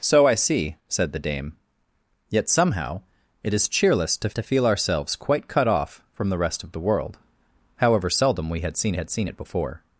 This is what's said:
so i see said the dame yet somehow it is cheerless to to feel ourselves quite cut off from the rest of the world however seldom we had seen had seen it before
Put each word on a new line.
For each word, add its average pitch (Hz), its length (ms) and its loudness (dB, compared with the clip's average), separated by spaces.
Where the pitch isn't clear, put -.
so 147 220 6
i 131 80 6
see 107 440 0
said 82 240 -2
the 73 100 -6
dame 73 320 -4
yet 107 200 0
somehow 92 540 0
it 104 100 0
is 104 140 0
cheerless 117 500 2
to - 140 -4
to - 140 -6
feel 131 200 0
ourselves 95 520 0
quite - 320 -2
cut 131 200 2
off 82 440 -2
from 101 180 -2
the 92 80 0
rest 85 240 -2
of 82 100 -16
the 85 80 -8
world 90 380 -2
however 107 340 2
seldom 85 360 0
we 82 120 -4
had 82 160 -6
seen 104 180 -2
had 85 160 -6
seen 104 180 -4
it - 120 -8
before 76 440 -6